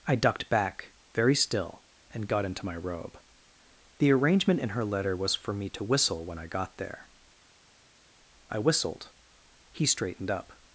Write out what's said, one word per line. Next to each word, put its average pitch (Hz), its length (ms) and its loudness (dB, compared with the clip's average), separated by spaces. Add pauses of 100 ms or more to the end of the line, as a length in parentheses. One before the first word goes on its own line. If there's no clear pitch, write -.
I 151 80 4
ducked 113 340 0
back, 101 440 0 (200)
very 123 220 4
still, 92 480 -2 (280)
and 110 160 -6
got 104 180 0
into 92 200 -6
my 87 100 -6
robe. 85 440 -8 (800)
The 143 120 6
arrangement 165 480 4
in 117 100 -2
her 113 140 -2
letter 98 320 0
was 95 200 0
for - 180 -6
me 101 160 -4
to - 140 -8
whistle 101 420 0
when 85 140 -8
I 82 80 -10
got 92 320 -6
there. - 320 -10 (1400)
I 110 100 -4
whistled. 113 520 -2 (600)
He - 140 -2
straightened 95 460 -2
up. - 220 -6 (220)